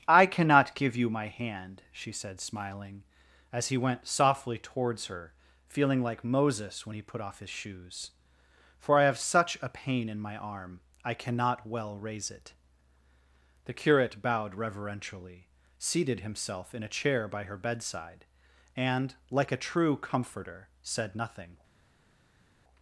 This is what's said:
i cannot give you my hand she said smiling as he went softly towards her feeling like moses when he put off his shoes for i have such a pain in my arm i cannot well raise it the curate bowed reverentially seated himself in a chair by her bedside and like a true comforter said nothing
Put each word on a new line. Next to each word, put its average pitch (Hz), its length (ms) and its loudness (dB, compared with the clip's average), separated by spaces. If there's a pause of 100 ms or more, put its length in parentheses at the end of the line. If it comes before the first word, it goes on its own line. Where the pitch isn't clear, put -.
i 175 180 12
cannot 156 500 6
give 135 200 0
you 120 160 2
my 110 160 -6
hand 95 640 -10
she - 200 -12
said 98 300 -10
smiling 101 600 -10 (480)
as 120 160 -2
he 131 100 0
went 123 300 0
softly 135 500 2
towards 120 500 -4
her 87 260 -12 (320)
feeling 139 360 2
like 117 220 -4
moses 120 640 0
when 107 100 -10
he 104 80 -10
put 110 200 -10
off 101 180 -10
his 98 100 -14
shoes 90 640 -12 (680)
for 143 200 6
i 143 40 8
have 139 140 6
such - 420 4
a 127 100 -6
pain 123 380 -2
in 107 120 -6
my 107 180 -8
arm 98 440 -10 (220)
i 117 120 -2
cannot 123 500 0
well 107 320 -6
raise 107 320 -8
it - 240 -16 (1120)
the 123 80 -10
curate 127 480 4
bowed 110 320 -2
reverentially 101 920 -8 (320)
seated 135 400 0
himself 101 560 -8
in 110 80 -6
a 104 60 -10
chair 123 380 0
by 104 180 -6
her 101 120 -10
bedside 92 680 -8 (500)
and 127 400 0 (160)
like 135 200 2
a 131 60 0
true 160 400 0
comforter 95 720 -6 (100)
said 107 360 -6
nothing 95 420 -8 (1200)